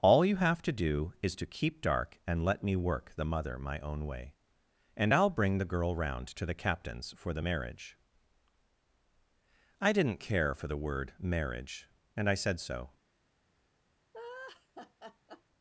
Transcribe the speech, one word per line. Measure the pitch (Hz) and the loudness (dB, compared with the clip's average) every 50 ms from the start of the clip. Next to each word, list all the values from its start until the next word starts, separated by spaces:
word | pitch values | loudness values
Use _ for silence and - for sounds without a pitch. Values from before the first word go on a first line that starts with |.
| - | 10
All | 95 113 143 180 | 10 8 8 8
you | 196 208 | 4 4
have | 180 180 165 170 - - | 4 4 2 2 2 -2
to | - | -4
do | 127 101 87 78 73 73 76 87 - - | 0 2 2 2 2 2 0 -2 -4 -2
is | - 95 - | -4 -2 -2
to | - 90 | -4 -8
keep | - - - 151 156 - - | -10 -4 -2 -2 -2 -2 -2
dark | - 85 71 62 60 - - _ _ | 0 0 2 2 0 -4 -10 _ _
and | - 85 82 82 | -2 0 2 2
let | 92 104 - - | 2 0 0 0
me | 101 95 | 0 0
work | 92 87 90 76 64 - - - | 2 2 0 -2 -2 -4 -10 -6
the | - 78 | -4 -2
mother | 78 80 80 76 67 62 65 | -2 0 -2 -2 -4 -6 -6
my | 67 69 71 - | -6 -6 -6 -6
own | 62 73 76 76 76 | -6 -6 -6 -4 -6
way; | 73 65 60 64 69 - _ _ _ _ _ _ _ _ _ _ _ _ | -6 -6 -8 -10 -14 -16 _ _ _ _ _ _ _ _ _ _ _ _
and | - 104 107 | 0 2 4
I'll | 131 160 196 | 4 4 4
bring | 202 165 113 104 95 95 | 2 2 2 2 4 4
the | 95 95 | 2 0
girl | 82 90 87 85 87 87 | 0 0 0 0 0 0
round | 80 80 73 67 62 64 - - | 0 -2 -2 -2 -6 -8 -10 -8
to | - - | -6 -6
the | 82 85 | -6 -6
captain's | - - 104 85 - - - 57 58 - - - | -2 -2 -2 -2 -2 -6 -10 -10 -10 -12 -12 -16
for | - - 92 78 | -10 -8 -6 -4
the | 78 | -2
marriage." | 78 87 87 76 62 60 - - - - - _ _ _ _ _ _ _ _ _ _ _ _ _ _ _ _ _ _ _ _ _ _ _ _ _ _ _ _ _ _ _ _ _ _ _ _ _ | -2 -2 -2 -2 -4 -8 -10 -14 -18 -20 -20 _ _ _ _ _ _ _ _ _ _ _ _ _ _ _ _ _ _ _ _ _ _ _ _ _ _ _ _ _ _ _ _ _ _ _ _ _
I | 196 202 214 | 2 4 4
didn't | 202 165 123 95 - | 6 4 4 2 -2
care | - - 110 90 78 71 67 | -4 0 2 4 4 2 0
for | - - | -2 -4
the | 69 73 | -4 -4
word | 73 76 76 69 67 67 67 - - | -2 -2 -2 -2 -2 -4 -6 -8 -6
marriage, | 92 90 87 82 76 65 60 60 67 - - - - _ _ _ _ _ _ | -2 0 0 0 0 -2 -4 -6 -8 -10 -14 -14 -16 _ _ _ _ _ _
and | 110 104 101 | -2 0 0
I | 98 | 0
said | 95 - 104 92 82 | 2 0 -2 -2 -2
so. | - - 65 62 62 69 _ _ _ _ _ _ _ _ _ _ _ _ _ _ _ _ _ _ _ _ _ _ _ _ _ 440 466 480 494 508 523 523 - _ _ _ _ - 330 _ _ _ - 220 _ _ _ _ 320 - _ _ _ _ | -6 -8 -8 -8 -8 -12 _ _ _ _ _ _ _ _ _ _ _ _ _ _ _ _ _ _ _ _ _ _ _ _ _ -16 -14 -12 -12 -12 -14 -16 -16 _ _ _ _ -20 -20 _ _ _ -20 -20 _ _ _ _ -20 -20 _ _ _ _